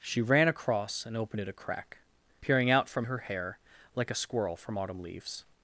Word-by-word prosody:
She 120 - 0
ran 135 +7 +7
across 100 -10 0
and 115 0 -8
opened 110 -1 -3
it 100 - -5
a 95 - -7
crack, - - -8 0.4
peering 130 -2 +5
out 135 +1 +6
from 125 - -2
her 130 +1 -3
hair 90 -4 -5 0.4
like - - -1
a - - -3
squirrel 85 - -1
from 110 +2 -8
autumn 95 -2 -5
leaves. 85 - -9
110 Hz, 200 wpm, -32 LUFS, 95-125 Hz, 0.4 s, ran